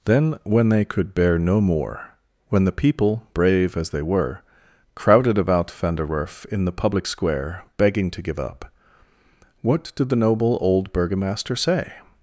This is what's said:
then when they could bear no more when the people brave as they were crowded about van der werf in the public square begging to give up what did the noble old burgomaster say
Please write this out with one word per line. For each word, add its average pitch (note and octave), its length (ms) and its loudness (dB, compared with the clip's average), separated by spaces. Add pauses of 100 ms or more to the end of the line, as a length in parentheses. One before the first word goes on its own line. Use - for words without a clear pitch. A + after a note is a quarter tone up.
then D3+ 380 2
when A2 260 2
they G#2+ 160 2
could - 280 -4
bear F2 240 2
no F2+ 240 2
more D#2+ 540 -2 (340)
when F#2+ 160 2
the F#2 60 2
people A2 640 0
brave F#2 440 2
as D#2+ 140 -6
they D2 100 -4
were D#2+ 400 -2 (540)
crowded A2+ 420 4
about F2+ 340 0
van E2+ 240 -4
der D#2 100 -2
werf D#2 460 -6
in G2 140 -2
the F2+ 60 0
public G2 360 -2
square D#2+ 600 -4 (120)
begging G2+ 340 2
to - 100 -12
give E2+ 180 -6
up - 320 -10 (880)
what C#3+ 340 -2
did C3 140 -2
the B2+ 60 0
noble A2+ 460 2
old F#2+ 320 0
burgomaster F#2+ 640 -2
say - 380 -4 (300)